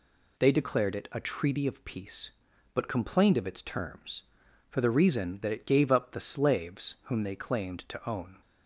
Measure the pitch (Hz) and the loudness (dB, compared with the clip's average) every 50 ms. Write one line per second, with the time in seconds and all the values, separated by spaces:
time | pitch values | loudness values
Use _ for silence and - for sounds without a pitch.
0 | _ _ _ _ _ _ _ _ 127 139 135 156 - - - 123 104 98 95 101 | _ _ _ _ _ _ _ _ 4 4 6 4 -2 0 -2 0 0 0 -2 -6
1 | - - - 113 - - - - - 143 131 143 139 135 - - _ - - 92 | -10 -8 -10 -8 -8 -8 -4 -2 -2 0 0 0 -4 -4 -6 -6 _ -12 -12 -12
2 | 95 - - - - - _ _ _ _ _ _ _ _ _ - - - - 127 | -10 -6 -6 -6 -6 -8 _ _ _ _ _ _ _ _ _ -4 -4 -2 -2 -2
3 | 110 - - 185 202 214 170 120 92 95 - - - - - - 90 - - - | -2 0 4 4 6 6 6 4 0 -4 -8 -8 -12 -6 -6 -6 -6 -6 -10 -16
4 | _ - - - _ _ _ _ _ _ _ _ _ _ - 135 120 120 113 139 | _ -14 -14 -14 _ _ _ _ _ _ _ _ _ _ -2 2 2 4 4 6
5 | 185 190 139 113 92 87 92 101 110 104 110 - - - 135 143 147 127 131 123 | 4 4 4 2 -2 -4 -6 -4 -4 -4 -4 -4 0 2 4 4 6 4 4 2
6 | - _ - 113 - - - 135 139 147 127 92 85 87 95 - - - - _ | 2 _ -6 -2 -2 -2 0 2 2 2 2 2 -2 -8 -10 -6 -8 -8 -8 _
7 | _ - 127 110 104 98 98 - - - 131 110 95 90 90 85 - _ - - | _ -4 -2 -2 -2 -4 -6 -10 -6 -4 -4 -4 -4 -6 -8 -10 -12 _ -14 -10
8 | - 120 110 95 82 92 95 101 _ _ _ _ _ | -8 -6 -6 -6 -8 -12 -18 -20 _ _ _ _ _